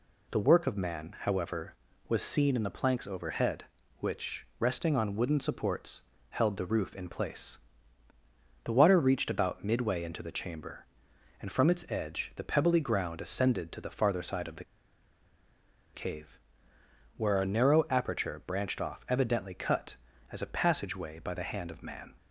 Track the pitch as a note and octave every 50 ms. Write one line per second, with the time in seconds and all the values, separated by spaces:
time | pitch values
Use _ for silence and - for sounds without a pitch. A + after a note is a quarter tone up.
0 | _ _ _ _ _ _ - A2 G2+ B2+ E3 E3+ E3+ B2+ G#2 G2+ F#2 F2 E2 D#2
1 | D#2+ F2+ G2+ - - G2+ G2 F#2 F2 - F2 E2+ D#2+ F#2+ - _ _ _ _ _
2 | _ - A#2 G#2+ - - - D3 C#3+ C#3+ C3 A#2+ G#2+ G2 - - - C3 B2+ A#2+
3 | - A2+ G2 F2+ - D#2+ - - B2+ A2 D#2 - - - _ _ _ _ _ _
4 | - G2+ F2 - - - - - - _ _ _ A2+ B2 B2+ - - E3 D3+ B2
5 | A2 G#2 G2+ G#2 A#2+ C3 D3+ C#3+ - - - - - G2+ F2+ - - - - -
6 | - _ _ _ _ _ - - A#2 G#2+ G2+ G2 F#2+ F2+ A2 A2 F#2+ - - G2+
7 | F#2 F2+ - - G#2 E2 - - - - - - - - _ - _ _ _ _
8 | _ _ _ _ _ _ _ _ _ _ - - _ - A2+ B2 D3 F3+ G3 F3
9 | C3+ C3 C3+ B2+ - - G#2 G2 F#2+ F#2 F2+ - - G2+ A2+ A#2+ B2 G#2+ F#2 F2
10 | E2+ E2 D#2+ - E2+ E2+ - - - F2+ E2 D#2 D#2 D#2+ D#2 - - _ _ _
11 | _ _ _ _ _ - _ _ - G2+ - - C3 E3 F3+ F3+ - - A2+ F#2
12 | D#2+ D#2 E2+ - - - - - - - - C#3+ D3 E3+ E3+ E3+ C#3 - A2+ G2
13 | F#2 E2+ E2 F2 F#2 - - - B2+ C3 A#2 F#2+ E2 E2 - - F2+ - - -
14 | A2 G2+ F2+ F2+ F2 - - F2+ F2 E2+ D#2+ - - _ _ _ _ _ _ _
15 | _ _ _ _ _ _ _ _ _ _ _ _ _ _ _ _ _ _ - -
16 | - F#2+ E2 D2+ D#2 - - - _ _ _ _ _ - _ _ _ _ - _
17 | - - _ - A2 G#2 G2+ F#2+ F#2+ F#2+ G2+ A2+ B2 C3+ D3+ D#3+ D#3 - C3+ B2+
18 | - - F2+ - - E2 D2+ D2+ - - F2+ G2 G2+ - - - F2+ D#2 C#2+ -
19 | - - B2+ C3 C3 G#2+ A#2+ - F#2 G2 F2+ - - - C#3+ - - - - -
20 | - - _ - - - - - G2+ - - - - F3 D#3+ - - F2+ - F#2+
21 | F2 D#2 D#2 E2 - F2+ F2+ F2+ E2+ - - G2+ F2 E2+ - - - A#2 - -
22 | - - - _ _ _